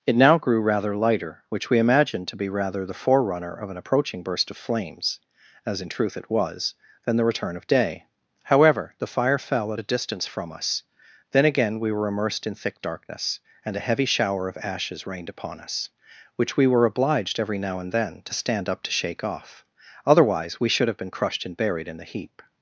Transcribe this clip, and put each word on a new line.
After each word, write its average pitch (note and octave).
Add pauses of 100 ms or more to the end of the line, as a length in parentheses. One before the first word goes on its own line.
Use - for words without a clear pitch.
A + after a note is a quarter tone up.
It A#2
now C#3+
grew A#2
rather G#2
lighter, G#2
which G#2
we B2
imagined A#2
to -
be G2
rather F#2+
the F#2
forerunner F#2
of G2+
an F#2
approaching G2
burst -
of -
flames - (440)
(as G2+
in F2+
truth -
it -
was) F#2 (320)
than A#2
the A#2
return G#2+
of F2
day: G2 (380)
however, C#3
the -
fire B2+
fell A2
at A2
a G#2+
distance A2+
from E2+
us: - (480)
then C#3
again A#2+
we A2
were G#2
immersed G#2
in G#2
thick -
darkness, - (240)
and G#2+
a G2
heavy A#2+
shower G2
of F#2
ashes F#2
rained F#2
upon E2+
us, - (460)
which -
we C3+
were A#2+
obliged B2
every G#2
now F#2+
and F2+
then F#2
to -
stand G#2
up F#2
to -
shake -
off, - (420)
otherwise G#2
we A#2
should A#2+
have A2
been F#2+
crushed -
and F2+
buried F2
in D#2+
the F2
heap. - (220)